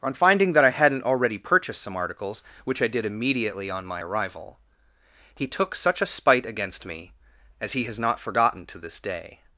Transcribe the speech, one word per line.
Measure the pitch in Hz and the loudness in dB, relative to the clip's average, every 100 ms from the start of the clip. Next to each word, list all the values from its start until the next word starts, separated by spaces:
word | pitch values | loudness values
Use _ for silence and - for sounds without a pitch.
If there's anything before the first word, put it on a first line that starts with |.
On | 135 | -6
finding | 131 180 196 190 | 4 4 6 6
that | 151 | 8
I | 131 | 6
hadn't | 143 147 135 | 6 4 4
already | 123 131 120 104 | 0 2 2 -2
purchased | - 180 - 110 | 2 0 2 -8
some | - | -8
articles, | 92 87 - 101 107 - - | -4 -6 -6 -8 -8 -16 -12
which | - 127 | -6 -2
I | 117 | 0
did | 117 | 0
immediately | 107 107 127 131 107 95 98 | -4 -4 -2 -2 -2 -4 -6
on | 95 | -8
my | 92 87 | -8 -10
arrival, | 87 104 95 87 98 - _ _ _ _ _ _ _ | -4 -4 -4 -8 -18 -20 _ _ _ _ _ _ _
he | - 135 | -8 -6
took | - 185 | -2 -2
such | - 175 175 | 0 0 0
a | 196 | -4
spite | - - 127 123 | 2 4 4 2
against | 107 95 - | -6 -6 -6
me, | 95 80 85 _ _ _ _ _ | -10 -12 -14 _ _ _ _ _
as | 113 | -4
he | 135 | -4
has | 117 110 | -4 -2
not | 117 - | -2 -2
forgotten | - 101 117 90 82 | -2 2 2 0 -14
to | 85 | -14
this | 85 - | -12 -10
day. | 104 87 82 - _ | -8 -8 -10 -20 _